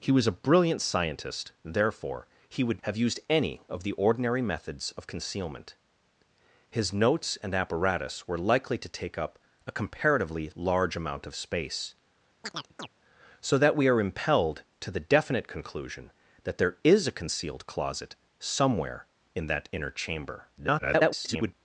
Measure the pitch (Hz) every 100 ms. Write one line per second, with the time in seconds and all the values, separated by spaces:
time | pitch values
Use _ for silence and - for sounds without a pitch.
0 | - 135 98 87 131 175 170 156 - 92
1 | 82 71 78 - - _ 80 92 110 -
2 | 73 64 - _ _ - 120 101 - 104
3 | 117 - - 156 98 64 - 90 98 95
4 | 101 117 123 127 117 82 - 71 - -
5 | - 90 - 101 85 69 - - _ _
6 | _ _ _ _ _ _ _ 120 98 101
7 | 113 160 - - 98 92 92 82 95 87
8 | 65 - - 85 95 131 - 123 - -
9 | 90 - 76 _ _ _ - - 104 -
10 | 151 139 85 80 78 - 90 90 92 87
11 | 80 71 - - - 90 82 - - _
12 | _ _ _ _ 208 165 - - 160 _
13 | _ _ - - - 139 147 147 135 120
14 | 98 - - 139 80 76 _ _ - 90
15 | 78 143 - 120 - 80 - 80 65 -
16 | 62 _ _ _ - - 90 - 147 208
17 | 143 - 80 - 80 65 - - 71 69
18 | - - _ _ - - 139 101 67 62
19 | - _ _ 92 78 73 - 87 69 -
20 | - 80 69 - - - 73 151 135 156
21 | 160 - - - 104 _